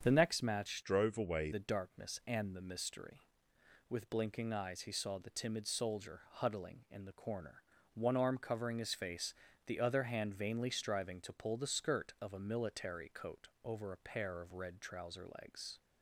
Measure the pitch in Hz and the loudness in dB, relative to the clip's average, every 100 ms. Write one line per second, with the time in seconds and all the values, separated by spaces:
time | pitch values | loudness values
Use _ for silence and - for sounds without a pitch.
0 | 123 139 170 - 120 104 101 - - 95 | 10 10 8 4 2 0 0 -6 6 6
1 | 110 113 95 80 78 101 98 104 92 - | 6 4 2 2 2 0 0 -2 -2 -10
2 | 98 - - 117 101 92 92 90 - - | -8 -8 -2 0 0 -4 -6 -6 -6 -6
3 | - - _ _ _ _ - - _ 120 | -12 -14 _ _ _ _ -20 -20 _ -4
4 | - 113 110 - 113 107 92 90 - - | 0 0 2 0 -2 0 -2 -6 -4 -4
5 | 104 98 - - 117 110 107 - 117 107 | -2 -4 -6 -4 -2 -2 -2 0 0 0
6 | 98 - - - 123 104 87 - - 101 | -6 -14 -14 0 0 0 -8 -12 -14 -12
7 | 95 - - 101 73 - _ - _ 110 | -12 -8 -6 -6 -8 -16 _ -20 _ 2
8 | 117 127 127 131 - 117 120 117 110 - | 4 6 4 2 0 -2 0 -2 -2 -2
9 | 92 87 - - - - - 95 120 135 | -2 -2 -6 -6 -20 -14 -4 2 4 4
10 | 123 117 104 98 104 113 123 - - 101 | 2 0 0 0 0 2 0 0 2 0
11 | 92 90 - - 110 113 143 - - 127 | 0 -6 -10 -4 -2 0 0 0 2 0
12 | - - 104 98 101 117 110 - 95 87 | 0 -8 -8 -4 -2 0 -2 -4 -6 -6
13 | 73 - 87 - - _ 120 110 101 90 | -10 -8 -8 -8 -16 _ -8 -6 -6 -8
14 | - 117 98 87 87 92 92 92 - 90 | -4 -2 -2 -2 -6 -6 -6 -8 -10 -8
15 | 87 90 90 - - - - - _ _ | -8 -8 -10 -12 -14 -12 -12 -12 _ _